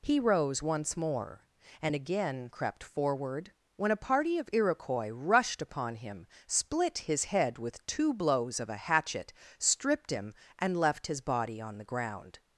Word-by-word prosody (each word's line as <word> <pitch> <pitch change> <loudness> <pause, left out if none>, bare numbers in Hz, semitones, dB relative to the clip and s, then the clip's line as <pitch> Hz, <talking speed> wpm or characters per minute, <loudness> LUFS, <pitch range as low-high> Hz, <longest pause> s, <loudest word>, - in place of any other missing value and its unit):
He 290 0 +3
rose 155 - +3
once 155 +1 -1
more, 150 -10 -4 0.3
and 155 -1 0
again 145 -4 -2
crept - - -5
forward, 140 +2 -3 0.2
when 210 +2 +1
a 215 - 0
party 305 +6 +3
of 305 - -6
Iroquois 155 - +1
rushed 180 - +4
upon 120 -6 -5
him, 100 -7 -12 0.2
split 340 +2 +2
his 155 -3 +1
head 120 - +1
with 120 +1 -8
two 305 -1 +1
blows 130 - +1
of 115 - -6
a 110 - -6
hatchet, 160 +6 +1 0.3
stripped 290 +2 +3
him, 105 +2 -5 0.2
and 185 -1 0
left 155 -3 +2
his 150 -4 -3
body 115 -3 -2
on 110 -1 -10
the 105 - -15
ground. 110 -7 -5
150 Hz, 160 wpm, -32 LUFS, 120-195 Hz, 0.3 s, rushed